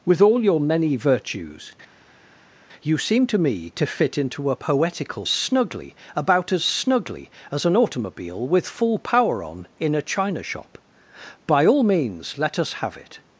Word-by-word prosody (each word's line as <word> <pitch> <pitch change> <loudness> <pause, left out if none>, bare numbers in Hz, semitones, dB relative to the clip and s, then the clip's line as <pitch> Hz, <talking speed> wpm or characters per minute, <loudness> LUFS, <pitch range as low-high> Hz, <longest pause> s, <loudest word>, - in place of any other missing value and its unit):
With 180 0 +3
all 220 +4 +6
your 190 -7 +4
many 155 0 +1
virtues, 110 - -2 1.1
you 155 +1 0
seem 225 - +2
to 210 - +1
me 105 - -1
to - - -1
fit - - -1
into 140 0 -2
a - - +2
poetical 155 +6 -2
snugly 260 -2 0 0.2
about 180 0 +1
as 175 -3 +1
snugly 260 +5 0 0.2
as 145 +4 -3
an 175 +2 +3
automobile 115 - -1
with 180 +3 +1
full 230 -2 0
power 240 -1 +2
on 90 +3 -12
in 155 -1 0
a 150 - 0
china 195 +5 -2
shop. - - -9 0.7
By - - +4
all 280 -4 +5
means 130 - -1
let - - -2
us - - -1
have - - -6
it." - - -19
160 Hz, 160 wpm, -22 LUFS, 130-205 Hz, 1.1 s, all